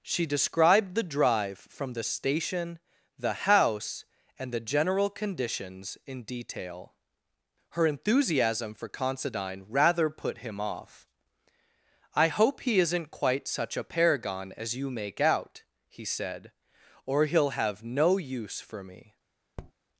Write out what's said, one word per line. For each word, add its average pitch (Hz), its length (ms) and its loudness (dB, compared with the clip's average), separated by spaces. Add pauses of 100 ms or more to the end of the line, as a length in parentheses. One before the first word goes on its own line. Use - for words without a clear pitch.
She - 240 -2
described 170 680 4
the 220 80 0
drive 123 560 2
from - 340 -8
the 113 100 -4
station, 170 760 -4 (380)
the 117 160 -2
house, 143 720 2 (340)
and 127 120 -6
the 117 80 -2
general 165 500 2
conditions 117 960 -6
in 131 180 -10
detail. 101 680 -8 (760)
Her 170 160 2
enthusiasm 143 880 2
for 107 160 -8
Considine 107 800 -4
rather 156 400 4
put 139 300 -4
him 104 200 -8
off. 101 480 -6 (1080)
"I 160 140 4
hope 226 320 2
he 226 180 2
isn't 170 320 0
quite 131 360 0
such - 300 -4
a 120 60 -4
paragon 107 760 0
as 113 180 -4
you 135 140 -4
make 110 320 -6
out," 139 420 0 (240)
he - 160 -16
said, 95 480 -6 (540)
"or 143 200 2
he'll 147 260 2
have 110 320 -2
no 147 340 2
use 127 420 -6
for 101 240 -10
me." 98 300 -16 (840)